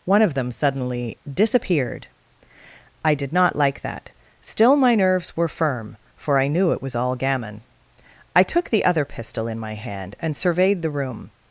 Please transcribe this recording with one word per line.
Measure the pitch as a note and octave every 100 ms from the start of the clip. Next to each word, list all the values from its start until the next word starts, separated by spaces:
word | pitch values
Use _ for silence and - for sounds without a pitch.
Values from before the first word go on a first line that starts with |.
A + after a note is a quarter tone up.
One | - G3+
of | G#3
them | C3+ B2
suddenly | - C#3+ C3+ B2+ B2 A#2+ - -
disappeared! | C3+ A3 B3 - D#3+ A#2+ A2+ - _ _ _ _ - - - _ _
I | D#3
did | C#3+ C3+
not | E3+ F3+
like | - C#3 C#3
that, | - - - _ _ _
still | - - A#3
my | C#4+ B3+
nerves | A3+ F#3 F#3 E3+ -
were | E3
firm, | - D#3 B2 G#2+ G#2+ _
for | _ - C#3
I | C#3
knew | D#3+ F#3
it | B2
was | C3+
all | A#2+ B2+
gammon. | B2+ C3+ C3+ A2 G#2 - _ _ _ - - _
I | -
took | G3 F4 F4
the | G#3+
other | - D#3+
pistol | C#3 - A#2 - A2+
in | A2+
my | A2
hand | G#2+ G#2+ G2 F#2+ -
and | E3
surveyed | D3 F3+ E3+ F#3+ G3
the | D#3+
room. | C#3+ C3 A2 - _ _